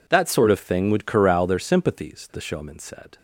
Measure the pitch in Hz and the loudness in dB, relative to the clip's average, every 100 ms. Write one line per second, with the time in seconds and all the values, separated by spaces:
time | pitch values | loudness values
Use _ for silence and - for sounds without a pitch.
0 | _ 175 180 - 110 98 - 90 98 107 | _ 0 0 2 4 2 0 -2 0 -2
1 | - 110 95 87 90 90 - 180 160 - | 0 2 4 4 0 -2 0 0 0 -6
2 | 76 - - - - 78 73 80 - - | -14 -16 -16 -14 -12 -12 -12 -16 -18 -20
3 | - - | -20 -20